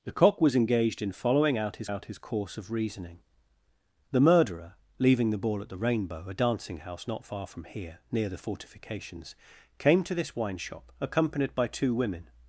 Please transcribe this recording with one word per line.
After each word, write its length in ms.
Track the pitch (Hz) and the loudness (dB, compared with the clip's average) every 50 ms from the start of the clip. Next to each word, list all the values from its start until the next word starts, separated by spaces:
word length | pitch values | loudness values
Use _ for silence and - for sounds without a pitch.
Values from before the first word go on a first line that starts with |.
| _ | _
Lecoq 360 | 117 - - 165 202 196 - | -10 2 6 6 6 6 6
was 140 | 160 143 120 | 2 4 6
engaged 460 | 131 113 110 123 117 117 113 - - | 4 4 4 4 2 2 0 0 -2
in 100 | 107 98 | -6 -6
following 480 | 92 - - 120 131 147 151 151 131 110 | -6 -2 0 2 4 4 4 2 2 0
out 160 | 107 104 - | -2 -4 -4
his 120 | - 110 | -6 -6
out 160 | - 101 98 - | -6 -6 -6 -8
his 120 | - 104 | -10 -14
course 400 | - - - 113 107 101 95 - | -14 -10 -6 -4 -4 -4 -4 -8
of 140 | 110 95 98 | -12 -8 -6
reasoning. 500 | 113 113 110 107 - 101 90 85 85 87 _ _ _ _ _ _ _ _ _ _ _ _ _ _ _ _ _ _ | -4 -4 -4 -4 -6 -8 -12 -12 -12 -18 _ _ _ _ _ _ _ _ _ _ _ _ _ _ _ _ _ _
"The 80 | - 127 | 4 6
murderer, 560 | 139 160 180 175 151 104 87 82 85 87 - _ _ _ _ _ | 6 8 8 6 4 2 -2 -10 -12 -16 -20 _ _ _ _ _
leaving 320 | 127 131 131 117 120 110 | 4 4 6 6 4 0
the 60 | 107 101 | 0 0
ball 220 | 98 113 107 101 | -2 -2 -2 -4
at 100 | 101 - | -6 -8
the 60 | 95 | -8
Rainbow, 520 | 90 107 120 120 110 101 85 85 80 87 95 | -4 -2 0 0 0 -2 -4 -6 -10 -10 -10
a 60 | 98 | -2
dancing 440 | - 123 120 117 98 - - 90 78 | 0 0 0 0 -2 -4 -10 -12 -10
house 300 | - 90 90 - - - | -10 -10 -12 -10 -6 -8
not 180 | 113 - - | -8 -8 -8
far 220 | - 107 101 95 - | -8 -8 -8 -8 -8
from 160 | - 85 82 | -12 -14 -14
here, 360 | - - 113 92 82 82 - _ _ | -12 -10 -10 -10 -10 -14 -18 _ _
near 180 | 117 113 110 98 | -2 -2 -2 -2
the 80 | 95 - | -4 -8
fortifications, 960 | - 110 101 - - - - - - - 110 98 - - 90 82 80 - - _ _ - - - - _ _ _ | -8 -8 -8 -8 -10 -18 -20 -20 -10 -10 -10 -8 -8 -12 -14 -14 -14 -16 -18 _ _ -20 -20 -20 -20 _ _ _
came 240 | - 143 165 190 175 | 4 4 4 4 2
to 100 | - 180 | -2 -4
this 220 | 170 160 - - | -4 -4 -6 -4
wine 220 | 123 110 101 92 90 | -4 -4 -4 -4 -6
shop, 340 | - - - - - - - _ | -8 -12 -12 -16 -16 -20 -8 _
accompanied 560 | 139 131 - 160 160 151 - 147 139 131 - | -8 -2 0 0 0 2 0 -2 -2 0 2
by 100 | - 123 | 0 0
two 300 | 113 - - 143 127 117 | 0 0 -2 0 0 2
women. 340 | 117 127 104 90 85 85 - - - - | 0 0 -2 -2 -6 -10 -16 -20 -20 -20